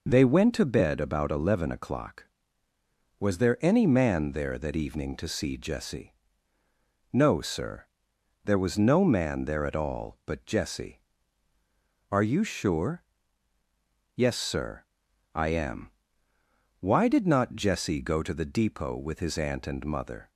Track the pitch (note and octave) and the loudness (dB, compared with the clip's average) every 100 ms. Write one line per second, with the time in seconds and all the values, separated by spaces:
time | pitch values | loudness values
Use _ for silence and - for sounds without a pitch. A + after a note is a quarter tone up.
0 | - B2 C3 E3 A3+ A#3 E3 A2 E2 C2+ | 4 6 6 6 4 2 2 2 2 0
1 | C#2+ D2+ D2 D2 E2 G#2 D#2 B1 - B1+ | -2 -2 -2 0 0 0 -2 -6 -8 -8
2 | A1 - - _ _ _ _ _ _ _ | -8 -16 -20 _ _ _ _ _ _ _
3 | _ _ G#2 F2 A#2+ B2 D#3+ A#3 G#3 B2+ | _ _ -2 2 2 2 2 4 6 6
4 | B2+ E2+ D2 C#2+ C#2 B1+ D2 D2+ C#2+ D2+ | 4 2 0 -2 -4 -4 -4 -2 -2 -4
5 | C#2 C2 D#2+ - D2 B1+ C2 C#2 - C#2+ | -6 -6 -8 -6 -6 -6 -6 -8 -8 -12
6 | - _ _ _ _ _ _ _ _ _ | -14 _ _ _ _ _ _ _ _ _
7 | _ A#2+ D3 E2 - - A#1 G1+ - _ | _ 2 4 2 -2 -8 -8 -10 -18 _
8 | _ _ _ _ - G2 F#2 G#2 G#2+ D#3+ | _ _ _ _ 0 2 2 2 4 4
9 | G3 G2+ D#2+ C2+ C2 D2+ C#2+ D#2 D2 A#1+ | 4 2 0 -4 -4 -2 -2 -2 -4 -6
10 | A1 - - D2+ - G#2+ - - - - | -10 -14 -10 -10 -4 -4 -4 -8 -12 -16
11 | _ _ _ _ _ _ _ _ _ _ | _ _ _ _ _ _ _ _ _ _
12 | _ G2+ G#2+ D#3 G#3+ - G#2+ D#2+ G2+ F3 | _ 0 0 0 -2 -2 0 0 -2 -6
13 | _ _ _ _ _ _ _ _ _ _ | _ _ _ _ _ _ _ _ _ _
14 | _ - B2 - - E2 A#1 - _ _ | _ 0 0 0 -4 -4 -6 -12 _ _
15 | _ _ _ D#2+ D#2+ E2 C#2+ G1+ - _ | _ _ _ -4 -2 0 -4 -8 -16 _
16 | _ _ _ _ _ _ _ _ F2+ C3+ | _ _ _ _ _ _ _ _ 2 2
17 | A#3+ C#4+ F#3 C#3 A#2+ B1 G2+ F2 - D2+ | 4 2 4 2 2 0 0 0 -2 -4
18 | B1+ D#2+ D#2 D#2 D2+ A2 A2 - C#2+ B1 | -2 -2 -2 -4 -2 0 0 -2 -8 -6
19 | D2 D#2 E2+ - D2+ C#2 C#2+ C#2 D2 D2 | -8 -6 -4 -2 -4 -4 -6 -6 -4 -6
20 | B1 A1+ - | -6 -12 -14